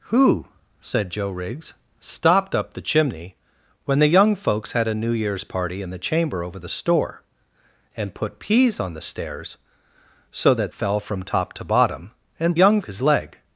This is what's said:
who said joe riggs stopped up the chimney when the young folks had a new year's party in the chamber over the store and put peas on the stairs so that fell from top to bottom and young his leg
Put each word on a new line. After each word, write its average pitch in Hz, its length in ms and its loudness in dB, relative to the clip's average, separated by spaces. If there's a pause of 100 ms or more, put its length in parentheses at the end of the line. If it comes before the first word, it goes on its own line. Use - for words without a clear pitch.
who 220 420 4 (340)
said 101 300 -2
joe 101 180 -4
riggs 95 460 -8 (240)
stopped - 560 0
up 107 180 -2
the - 80 -10
chimney 95 540 -2 (500)
when 139 140 2
the 151 80 6
young 196 280 4
folks 107 360 -2
had 117 160 0
a 110 80 -2
new 113 160 -2
year's 104 320 -2
party 92 400 -4
in 90 80 -8
the 90 80 -8
chamber 151 440 -2
over 87 140 -8
the 80 160 -8
store - 480 0 (760)
and 101 180 -4
put - 240 -6
peas 233 400 2
on 90 140 -4
the 80 80 -8
stairs 80 560 -8 (760)
so 135 240 2
that 107 180 -2
fell 104 320 -2
from 95 220 -6
top 92 300 -2
to - 120 -12
bottom 107 480 0 (260)
and 165 160 0
young 196 320 4
his 101 160 -10
leg 123 380 0 (180)